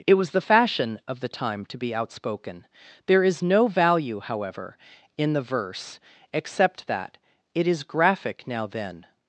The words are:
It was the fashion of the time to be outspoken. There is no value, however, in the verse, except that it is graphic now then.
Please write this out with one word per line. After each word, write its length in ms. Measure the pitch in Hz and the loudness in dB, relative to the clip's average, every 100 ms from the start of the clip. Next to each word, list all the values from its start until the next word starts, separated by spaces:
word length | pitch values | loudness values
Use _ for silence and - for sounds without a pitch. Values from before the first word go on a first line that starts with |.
| 156 | 6
It 80 | |
was 160 | 190 185 | 4 4
the 100 | 185 | -2
fashion 600 | - 220 240 - 120 107 - | 4 4 4 0 -4 -4 -10
of 120 | 127 | -8
the 100 | 127 | -8
time 360 | - 123 104 98 | -6 -4 -4 -8
to 100 | 123 | -8
be 160 | 120 | -6
outspoken. 720 | 110 117 - 120 104 - 87 _ _ - - | -4 -6 -8 -8 -6 -10 -14 _ _ -20 -12
There 180 | - 190 | 2 4
is 180 | 185 175 | 4 2
no 260 | 180 202 233 | 2 4 4
value, 520 | 185 170 170 135 104 | 4 4 4 0 -6
however, 580 | - 113 98 - 95 - - - _ - | -6 -6 -4 -8 -12 -14 -20 -20 _ -2
in 160 | 151 | 0
the 80 | 147 | 0
verse, 580 | 120 127 95 90 - - _ _ _ | -2 -4 -4 -10 -14 -18 _ _ _
except 540 | 156 - - 185 - - | -6 -6 0 0 0 -6
that 300 | 101 92 _ _ _ _ | -6 -6 _ _ _ _
it 140 | 170 175 | -2 0
is 160 | 165 | -2
graphic 640 | 143 151 175 196 113 - - | -4 2 2 2 -4 -8 -8
now 200 | 117 107 | -6 -6
then. 380 | 110 98 85 87 _ | -6 -8 -10 -20 _